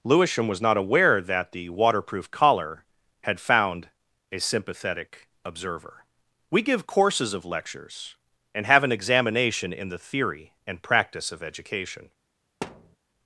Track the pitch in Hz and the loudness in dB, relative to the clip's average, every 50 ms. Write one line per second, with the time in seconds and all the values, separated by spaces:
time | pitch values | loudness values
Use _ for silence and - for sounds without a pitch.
0 | _ 113 143 175 185 156 - - 113 110 98 90 110 113 107 104 95 95 123 170 | _ 4 4 4 4 2 0 -2 -2 -2 -2 0 2 2 2 2 2 2 2 4
1 | 185 165 117 98 87 95 92 90 90 _ - 90 87 87 87 95 110 117 110 101 | 4 4 4 2 0 -2 -2 -2 -2 _ -10 -12 -12 -10 0 2 4 4 4 2
2 | - - 113 95 85 - - - 151 147 123 92 80 76 80 - _ _ _ _ | -2 -4 -8 -10 -8 -10 0 4 6 6 6 4 -2 -8 -12 -16 _ _ _ _
3 | _ _ _ _ - 107 98 90 - - 123 113 104 95 87 87 82 _ _ _ | _ _ _ _ -6 -6 -6 -4 2 4 4 4 4 2 -2 -6 -12 _ _ _
4 | _ _ _ _ _ _ 95 92 - - - 110 95 - 90 - - 98 87 90 | _ _ _ _ _ _ -8 -6 -4 -2 -4 -4 -4 -6 -14 -8 -6 -6 -6 -6
5 | 78 _ - - _ _ _ _ _ 92 85 82 92 92 85 78 78 - - - | -10 _ -18 -20 _ _ _ _ _ -16 -12 -8 -8 -8 -8 -8 -10 -16 -20 -20
6 | _ _ _ _ _ _ _ _ _ _ 160 214 220 285 262 208 - - - 196 | _ _ _ _ _ _ _ _ _ _ -2 0 0 0 -2 -2 -4 0 2 2
7 | 196 196 - - 135 107 98 92 85 90 85 80 - - - 69 71 71 - - | 2 4 2 -2 -4 -4 -4 -8 -8 -6 -8 -8 -8 -10 -16 -16 -16 -18 -18 -16
8 | - - - _ _ _ _ _ _ _ _ 107 107 110 139 143 143 131 120 101 | -18 -18 -20 _ _ _ _ _ _ _ _ -8 2 6 6 6 6 4 -2 -2
9 | 95 107 127 127 123 113 110 120 127 117 107 - - 90 87 - 98 92 90 85 | 0 2 2 2 2 2 0 0 0 0 -2 -4 -6 -8 -8 -10 -10 -10 -10 -12
10 | - - - 139 127 98 76 76 78 _ _ _ _ - 92 85 - - 123 113 | -12 -8 -4 -2 -2 -4 -4 -8 -16 _ _ _ _ -14 -12 -12 -2 2 2 2
11 | 101 - - 85 - - 87 80 85 78 - - 82 - 107 101 90 - - - | 2 0 -8 -10 -10 -10 -10 -8 -12 -12 -12 -14 -12 -8 -8 -8 -8 -8 -12 -18
12 | - _ _ _ _ _ _ _ _ _ _ _ - - - - _ _ _ _ | -20 _ _ _ _ _ _ _ _ _ _ _ -12 -12 -12 -20 _ _ _ _
13 | _ _ _ _ _ | _ _ _ _ _